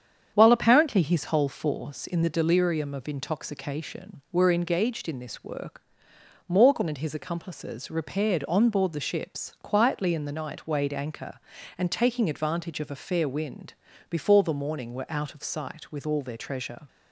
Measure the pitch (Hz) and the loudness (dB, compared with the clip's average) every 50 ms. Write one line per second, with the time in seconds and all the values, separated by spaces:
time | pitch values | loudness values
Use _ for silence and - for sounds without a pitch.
0 | _ _ _ _ _ _ _ 208 220 226 240 - - 233 240 285 330 294 - 196 | _ _ _ _ _ _ _ 8 8 8 8 6 6 6 6 6 6 4 2 2
1 | 151 135 175 156 - - - 147 143 135 - - - 151 131 113 120 147 139 - | 2 4 0 0 0 0 2 2 2 0 -2 -2 -2 -2 -2 -2 -6 -10 -10 -12
2 | - - - 170 165 165 156 165 160 160 175 180 180 175 165 156 147 143 143 135 | -10 -4 0 0 0 2 0 0 2 4 4 4 2 2 0 -2 -2 -4 -6 -6
3 | 120 151 147 135 - - 160 - - - 147 - - 147 139 151 156 - - - | -6 -6 -6 -6 -4 -4 -6 -6 -6 -12 -12 -8 -8 -6 -6 -6 -8 -8 -12 -12
4 | - - - 139 _ _ - 175 185 180 175 175 175 170 170 170 214 254 233 - | -14 -14 -18 -18 _ _ 2 4 4 4 4 2 0 0 0 0 0 -2 -2 -6
5 | - - 143 123 123 120 - - - - - - - 165 _ - _ _ _ _ | -8 -8 -8 -8 -10 -12 -14 -12 -12 -10 -8 -8 -8 -10 _ -16 _ _ _ _
6 | _ _ - - - - - _ _ - 175 190 233 269 262 - 190 165 147 131 | _ _ -20 -20 -20 -20 -20 _ _ 0 6 8 8 8 6 4 -2 -2 -2 -4
7 | 151 151 - 151 - - 175 170 - 185 - - - 113 107 120 - - 160 160 | -4 -4 -4 -6 -6 -6 -6 -6 -6 -10 -12 -10 -10 -10 -8 -10 -10 -6 -6 -6
8 | 156 - - 196 208 220 196 151 139 - 175 196 233 233 202 196 190 180 160 147 | -6 -2 -2 0 2 2 0 0 0 0 2 4 4 4 4 2 0 0 -2 -4
9 | - - - 160 - - _ - - - - _ - - - 208 226 262 - - | -6 -4 -4 -4 -6 -6 _ -14 -14 -14 -16 _ -6 0 2 4 4 4 2 0
10 | 190 180 170 156 147 147 143 156 156 147 - - - - 156 143 143 139 139 139 | 0 0 0 0 -2 -4 -6 -6 -6 -8 -8 -10 -4 -2 0 0 0 0 -2 -4
11 | 143 156 151 - - - - - _ - - - - - - - 180 175 - - | -4 -6 -6 -8 -12 -12 -12 -16 _ -20 -20 -18 -18 -16 -6 -4 -2 -2 2 2
12 | 233 254 - - 226 165 143 - 156 151 165 170 - 165 143 - 151 - 143 - | 2 2 2 2 0 0 0 0 -2 -2 -2 -2 -4 -6 -6 -6 -6 -6 -8 -12
13 | - - 185 175 160 139 127 147 156 143 - - - - - _ _ _ - - | -6 -2 0 0 0 0 -2 -4 -6 -6 -8 -12 -14 -18 -20 _ _ _ -20 -20
14 | - _ - 165 - - 202 208 180 165 151 143 143 147 156 147 120 117 120 127 | -10 _ -6 -4 4 6 6 6 6 4 -2 -2 -2 -4 -4 -4 -6 -6 -6 -8
15 | 131 - 156 147 151 143 - 143 - - - 160 143 - - - - - - 143 | -6 -4 -4 -4 -4 -4 -8 -12 -10 -8 -6 -6 -6 -8 -10 -12 -12 -10 -10 -6
16 | - 151 151 147 131 127 113 117 - - 139 131 - - 123 - 151 - _ _ | -2 -2 -2 -2 -2 -6 -8 -8 -6 -6 -6 -6 -6 -8 -10 -14 -16 -20 _ _
17 | _ _ | _ _